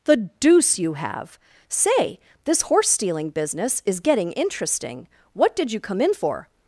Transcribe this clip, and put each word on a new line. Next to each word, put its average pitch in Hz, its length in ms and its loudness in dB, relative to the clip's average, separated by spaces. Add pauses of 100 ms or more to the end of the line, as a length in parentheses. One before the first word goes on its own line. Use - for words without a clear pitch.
"The 233 240 4 (100)
deuce 339 400 6
you 160 140 -2
have! - 440 -8 (300)
Say, - 520 0 (260)
this 330 180 2
horse 392 260 2
stealing 160 400 -2
business 156 560 -4
is 185 140 -2
getting 196 340 0
interesting. 165 760 -6 (260)
What 311 220 0
did 285 160 -2
you 214 80 -4
come 190 220 -4
in 359 120 2
for?" 151 380 -4 (200)